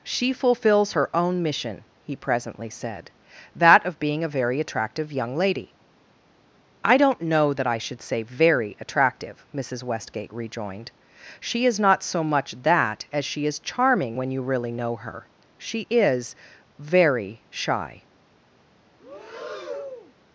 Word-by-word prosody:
"She 255 +2 -1
fulfills 230 -5 +3
her 145 -4 0
own 175 +1 +1
mission," 130 - -4 0.2
he 140 - -9
presently 115 -2 -4
said; - - -10 0.4
"that 170 -1 +9
of 175 -3 -6
being 150 +2 -2
a 160 - -4
very 130 -1 -1
attractive 150 +1 -4
young 130 -1 -4
lady." 190 +2 -1 1.1
"I 250 - +7
don't 275 -5 +4
know 155 -3 +2
that 135 -2 -3
I 120 -1 +1
should 115 +2 -8
say 115 - -4
very 125 -3 +2
attractive," - - -1
Missus 130 -3 -7
Westgate 115 -4 -7
rejoined. 115 -1 -9 0.5
"She 240 +1 -1
is 240 -4 +3
not 195 -2 +5
so 170 -3 -2
much 145 -2 0
that 120 -9 +2
as 145 -2 -2
she 150 0 -4
is 150 0 -2
charming 245 - +1
when 130 0 -4
you 130 0 -4
really 125 -2 -3
know 120 0 -4
her. 110 - -13 0.3
She 225 -2 -7
is 130 - +2 0.4
very 145 - +2
shy." - - -4
145 Hz, 140 wpm, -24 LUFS, 120-175 Hz, 1.1 s, that